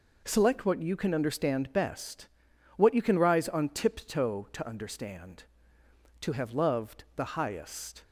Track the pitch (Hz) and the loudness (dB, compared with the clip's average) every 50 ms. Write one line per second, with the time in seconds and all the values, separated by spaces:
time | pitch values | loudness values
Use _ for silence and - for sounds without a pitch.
0 | _ _ _ _ _ - - 220 202 233 - 214 - 196 180 - 165 165 190 - | _ _ _ _ _ 0 2 4 4 4 2 2 0 0 0 0 0 -4 -2 0
1 | - 196 170 156 147 151 143 - - 147 135 135 135 127 - 202 175 107 - - | 0 0 0 2 0 0 -2 0 -2 0 0 0 -2 0 0 -2 -2 -2 -4 -10
2 | - - - - - _ _ _ _ _ _ _ _ _ - - 190 220 254 240 | -12 -14 -14 -16 -20 _ _ _ _ _ _ _ _ _ 2 4 4 6 6 4
3 | - - 202 170 170 175 170 165 156 - - 160 151 143 - - - 220 - - | 2 4 4 6 6 6 6 4 2 0 0 0 -2 -2 -2 0 0 0 0 -2
4 | - - - 160 131 117 104 101 101 - - - 156 117 113 101 107 104 - - | -16 -6 0 0 0 0 0 -4 -8 -10 -10 -10 -8 -8 -8 -10 -10 -10 -10 -10
5 | 117 101 98 85 85 92 85 - - _ _ _ _ _ _ _ _ _ _ _ | -10 -12 -10 -12 -14 -16 -18 -20 -20 _ _ _ _ _ _ _ _ _ _ _
6 | _ _ _ _ - - 135 127 127 110 117 139 165 160 127 117 110 110 - - | _ _ _ _ -6 -4 -4 -4 -6 -4 -2 0 2 2 2 0 -4 -8 -14 -20
7 | - _ _ - 135 - - 165 156 110 101 82 73 - - - - - - - | -20 _ _ -8 -8 -6 -4 -4 -4 -4 -4 -8 -12 -12 -14 -14 -14 -14 -16 -20
8 | - _ | -20 _